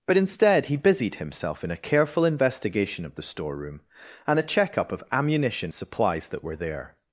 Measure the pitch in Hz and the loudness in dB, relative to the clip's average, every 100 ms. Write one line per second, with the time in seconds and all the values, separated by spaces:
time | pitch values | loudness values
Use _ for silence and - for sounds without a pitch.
0 | - 190 190 - 214 180 127 143 196 190 | 4 4 4 4 6 4 2 2 4 4
1 | 104 - 78 - 82 76 85 85 - 147 | 0 -4 -6 -4 -4 -4 -6 -6 2 2
2 | 151 170 165 147 131 - 104 101 98 - | 2 2 2 4 2 2 -2 0 -2 -4
3 | 80 - - - 76 71 73 73 _ - | -8 -8 -8 -6 -6 -6 -8 -12 _ -20
4 | - - - 151 156 - 196 - - 92 | -20 -8 0 0 2 0 2 0 -2 -4
5 | - 127 147 151 131 - 87 - - - | -2 0 2 0 0 -2 -4 -4 -4 0
6 | 104 82 - 73 78 80 82 76 67 _ | 0 0 -4 -8 -8 -6 -6 -6 -10 _
7 | _ | _